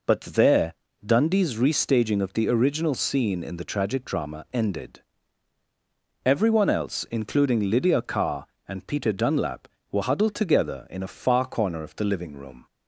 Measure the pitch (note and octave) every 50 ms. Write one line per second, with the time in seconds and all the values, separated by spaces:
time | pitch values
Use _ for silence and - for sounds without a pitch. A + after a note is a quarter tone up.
0 | _ - G#2+ - - F2 D#2 A2 A#2 C#3 C#3+ A2 E2 E2 - _ _ _ _ _
1 | - G2+ A2+ A#2+ C#3+ E3 F3 G3 F#3+ D3+ A2+ A2 B2 D3 D#3 - - - C#3 B2
2 | A#2 A2 G#2+ G2+ G2 F#2 _ A2+ A2+ G2+ B2 A2+ A#2+ C#3+ C#3+ D3+ E3 D#3+ C3 -
3 | - - - C#3 B2 G#2 F#2+ F2+ D#2 B1 F2 E2+ E2 - - G2+ G2 G2 A#2+ C3+
4 | - - - F2 D2+ D2 D#2 D2+ D2+ _ - B2 A2 G#2 F2 D#2 C2 A#1+ - -
5 | _ _ _ _ _ _ _ _ _ _ _ _ _ _ _ _ _ _ _ _
6 | _ _ _ _ _ C3 C#3 D#3 G#3 A3+ A3 A3 G3+ E3 A2 E2 D2+ C2+ - -
7 | - - - A2+ G#2+ - - D3 C#3+ C3 B2 A2+ G#2 G2 G#2 C3 D3+ F#3 E3 A#2+
8 | - - - G#2+ F#2 D#2+ D2 C#2+ - _ _ _ _ - G2 F#2+ - - C#3+ D3
9 | - A#2 G2 F#2+ A2+ C3 D#3+ C3+ F2 C#2 B1+ - - - _ _ _ _ - G2+
10 | F#2+ B2 C#3+ D#3+ G#3+ A3 G#3 - G#3 D#3+ D#3 A2 E2 D2 C#2 C2 A1+ - - F#2
11 | F#2+ F#2 - - - C3 B2 B2+ B2+ B2+ - - G#2+ F#2 E2+ D#2+ D#2 D2+ - -
12 | G#2+ G2+ G2+ E2+ F2 D#2 C#2+ C#2+ C#2 C2+ B1+ B1 B1 _ _ _ _